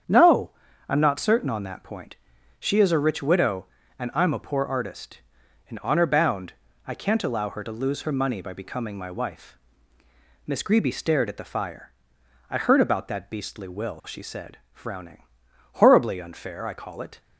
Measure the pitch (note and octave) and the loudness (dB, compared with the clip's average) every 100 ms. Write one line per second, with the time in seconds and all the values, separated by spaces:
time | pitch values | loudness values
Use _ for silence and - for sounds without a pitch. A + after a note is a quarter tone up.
0 | - G#3 F4 G#3+ F2+ _ _ _ - D3 | 4 8 8 6 0 _ _ _ -2 2
1 | D3+ C#3 - A3+ C3+ A2 G2 F#2 - G2 | 2 2 2 2 2 -2 -4 -10 -12 -14
2 | - - _ _ _ _ - G#3 F#3+ D#3+ | -12 -20 _ _ _ _ 0 2 4 4
3 | D3+ D3+ C#3+ F3+ B2+ F#2+ - _ _ - | 2 0 2 2 2 -2 -10 _ _ -10
4 | B2 C#3+ F3 A#2 - C#3 C3+ C3 G#2 - | -6 0 0 0 -2 -2 -2 -2 -4 -10
5 | - - _ _ _ _ _ A2+ A2 D#3 | -18 -20 _ _ _ _ _ -8 -2 2
6 | E3+ D3+ D#3+ G2 F#2 _ _ _ - B2 | 2 2 2 -2 -8 _ _ _ -12 -6
7 | - A3 C#3+ A2+ G#2 G#2+ G#2 A2 C3+ C#3 | -2 -2 0 -2 -4 -6 -8 -4 -2 -2
8 | - C3+ C3+ G#2+ F#2+ F2+ F#2+ C3+ A2+ G2+ | -4 -2 -2 -4 -8 -10 -8 -6 -6 -8
9 | F#2 F#2 A#2+ E2 - _ _ _ _ _ | -8 -6 -8 -8 -20 _ _ _ _ _
10 | _ _ _ _ - C#3 - A3 D3 - | _ _ _ _ -8 -6 2 2 2 -4
11 | - D3+ A2+ - - A2+ F#2+ D#2+ - _ | 0 0 0 -6 -8 -6 -6 -10 -20 _
12 | _ _ _ _ _ B2+ - C#4 A3+ G2+ | _ _ _ _ _ -4 4 4 4 0
13 | - G2+ - G#2+ - - F#2+ F#2 A2 D#2+ | -2 -8 -6 -8 -8 -12 -10 -6 -6 -8
14 | - - G2 G#2 E2+ - _ - A#2 F#2+ | -14 -14 -10 -12 -12 -18 _ -12 -10 -10
15 | F2 E2 _ _ _ _ _ - A#3+ A3+ | -12 -20 _ _ _ _ _ 6 8 8
16 | A#2+ F#2 F2 - F#2+ F2 A2 F#2 - E2+ | 4 -6 -10 -12 -12 -8 -8 -8 -12 -10
17 | D#3 - _ | -12 -12 _